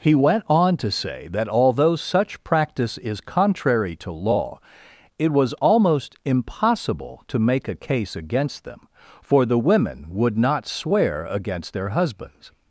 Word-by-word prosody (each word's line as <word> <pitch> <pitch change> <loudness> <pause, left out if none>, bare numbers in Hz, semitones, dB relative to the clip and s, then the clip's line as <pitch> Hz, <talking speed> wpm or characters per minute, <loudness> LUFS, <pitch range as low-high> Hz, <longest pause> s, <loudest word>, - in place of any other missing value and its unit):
He 155 -1 +5
went 150 +10 +3
on 175 +3 +4
to 110 - -3
say 75 -8 -4
that 105 +5 -2
although 130 +8 +4
such 185 +6 -1
practice 150 -8 -1
is 105 -4 -7
contrary 140 - +1
to 90 +2 -10
law, 80 - -2 0.6
it 160 +1 +2
was 140 -4 +2
almost 180 - +3
impossible 145 - -1
to 130 - -3
make 125 +4 +1
a - - -5
case 125 - -4
against 130 - -3
them, - - -16 0.3
for 140 -2 +4
the 120 0 +2
women 170 - +1
would 110 +4 0
not 130 +6 +1
swear - - -1
against 95 -4 -6
their 95 0 -4
husbands. 120 - -4
130 Hz, 150 wpm, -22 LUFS, 110-160 Hz, 0.6 s, He